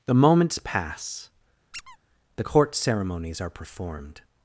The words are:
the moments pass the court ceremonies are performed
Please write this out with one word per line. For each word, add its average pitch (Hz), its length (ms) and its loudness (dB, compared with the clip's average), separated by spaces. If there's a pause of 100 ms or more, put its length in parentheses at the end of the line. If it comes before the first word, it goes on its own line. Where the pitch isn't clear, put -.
the 123 80 2
moments 160 480 6
pass - 640 -8 (1080)
the 113 60 -6
court 147 360 2
ceremonies 90 640 -4
are 85 80 -6
performed 76 720 -12 (220)